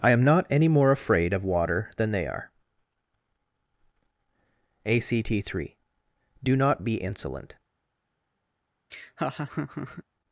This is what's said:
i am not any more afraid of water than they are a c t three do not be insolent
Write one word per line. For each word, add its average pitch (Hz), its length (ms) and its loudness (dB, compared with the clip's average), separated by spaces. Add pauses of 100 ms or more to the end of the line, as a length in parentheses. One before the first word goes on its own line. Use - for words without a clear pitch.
i 120 80 4
am 120 120 4
not 156 260 4
any 151 180 4
more 143 240 6
afraid 87 400 2
of 95 120 -2
water 87 540 -2
than 110 140 -2
they 95 140 -2
are - 260 -10 (2250)
a 117 140 2
c 117 220 0
t 110 220 -2
three - 340 -8 (680)
do 127 140 2
not 135 300 0
be 113 100 -2
insolent 73 600 -8 (2750)